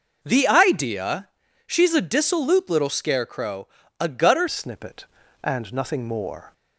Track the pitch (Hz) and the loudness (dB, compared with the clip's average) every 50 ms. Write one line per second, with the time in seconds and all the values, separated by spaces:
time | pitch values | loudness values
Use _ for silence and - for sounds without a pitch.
0 | _ _ _ _ _ 143 226 277 269 202 226 320 403 403 240 160 139 120 104 92 | _ _ _ _ _ 0 2 2 4 4 6 6 6 6 4 0 -2 -4 -4 -2
1 | 92 101 131 185 196 _ _ _ _ _ _ _ _ - - - 349 339 330 302 | -2 -2 -2 -4 -6 _ _ _ _ _ _ _ _ -4 2 2 2 4 4 0
2 | 190 147 220 277 302 - 349 330 269 254 359 381 - - 170 151 143 139 - - | 0 0 -2 -2 0 0 -2 -2 2 2 2 2 2 0 0 0 0 0 -4 -4
3 | - 156 139 127 117 - - - 120 104 98 98 95 _ _ _ _ _ _ _ | -2 -2 -2 -2 -2 -6 -8 -8 -6 -6 -6 -8 -12 _ _ _ _ _ _ _
4 | 175 165 131 120 - 185 254 320 359 330 - - - 127 107 - - - - - | -6 -4 -2 4 4 4 4 4 0 -4 -6 -8 -10 -10 -12 -10 -12 -16 -14 -16
5 | - _ _ _ _ _ _ _ - 156 135 123 110 98 117 135 131 - 156 131 | -20 _ _ _ _ _ _ _ -4 -4 -4 -4 -6 -6 -6 -8 -6 -4 -6 -6
6 | 120 113 117 110 98 80 73 80 - - _ _ _ _ _ | -6 -6 -6 -6 -6 -6 -8 -12 -16 -20 _ _ _ _ _